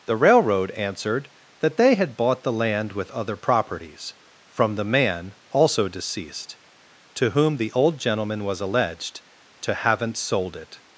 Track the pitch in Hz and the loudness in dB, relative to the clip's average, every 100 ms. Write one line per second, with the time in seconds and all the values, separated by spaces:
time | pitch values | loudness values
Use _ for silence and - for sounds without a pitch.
0 | - 113 160 240 135 98 95 110 101 98 | -2 4 6 6 6 2 0 -4 -6 -4
1 | 107 123 143 - - _ 156 156 254 214 | -4 -4 -6 -20 -20 _ -2 4 4 4
2 | 170 113 117 127 135 113 113 104 107 98 | 0 0 0 0 -2 0 0 0 -4 -6
3 | 92 117 107 101 - 120 - 85 82 73 | -6 -6 -6 -4 2 2 2 -8 -10 -16
4 | - - - _ _ - 110 104 104 131 | -16 -18 -20 _ _ 0 0 0 0 2
5 | 120 85 90 - _ 139 147 - 98 90 | 2 -2 -10 -18 _ 2 2 2 -2 -4
6 | - - 80 - - - _ _ _ - | -8 -10 -10 -14 -16 -20 _ _ _ -20
7 | _ - 120 139 156 143 110 127 151 151 | _ -2 0 2 2 0 -2 2 0 0
8 | 123 107 107 107 101 95 98 120 95 85 | -2 -2 -2 -4 -4 -4 -2 0 0 -4
9 | - - _ _ _ _ - 101 117 110 | -12 -14 _ _ _ _ -6 0 0 0
10 | 113 107 - 104 92 85 80 - _ | -2 -6 -2 -2 -2 -8 -18 -20 _